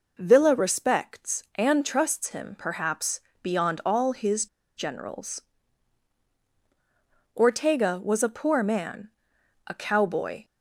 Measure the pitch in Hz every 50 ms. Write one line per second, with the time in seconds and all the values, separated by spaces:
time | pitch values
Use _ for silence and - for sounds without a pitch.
0 | _ _ _ - 185 170 233 269 311 311 277 233 190 180 - - _ 247 233 156
1 | - _ - - _ - - - - _ _ - 214 269 302 294 277 - - 254
2 | 311 302 - - - - - - - - 196 - - 165 170 - 165 160 160 -
3 | - - - - _ _ _ _ - 185 180 180 170 170 165 - - - 208 233
4 | 254 262 254 - - 202 208 214 - - _ _ _ _ _ - - 151 127 -
5 | - - - - 202 - - - _ _ _ _ _ _ _ _ _ _ _ _
6 | _ _ _ _ _ _ _ _ _ _ _ _ _ _ _ _ _ _ _ _
7 | _ _ _ _ _ _ _ - 226 240 226 - - 311 311 262 220 180 180 180
8 | - 202 214 214 247 226 226 - - 302 311 262 208 202 220 202 170 - - -
9 | 202 214 _ _ _ _ _ _ _ _ _ _ _ - - - - - 208 214
10 | 208 175 156 160 - - 87 - - _ _ _